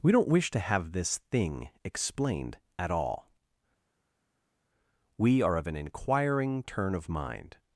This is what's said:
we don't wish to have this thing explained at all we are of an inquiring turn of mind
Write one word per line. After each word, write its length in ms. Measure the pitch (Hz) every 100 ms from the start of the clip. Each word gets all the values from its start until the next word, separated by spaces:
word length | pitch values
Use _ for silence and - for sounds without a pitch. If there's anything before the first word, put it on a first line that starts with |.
we 80 | 160
don't 160 | 240 196
wish 220 | 170 -
to 80 | 113
have 320 | 95 101 82
this 280 | 90 87 - _
thing 400 | 127 87 67 62 _
explained 720 | - - - - 139 82 62 - _ -
at 100 | 87
all 400 | 85 64 53 _ _ _ _ _ _ _ _ _ _ _ _ _ _ _ _ _ _ _ -
we 260 | 117 131
are 120 | 92
of 120 | 82 80
an 80 |
inquiring 880 | 78 73 - - 135 143 139 135 135
turn 320 | - - 95
of 120 | 92 78
mind 500 | 80 67 53 - - _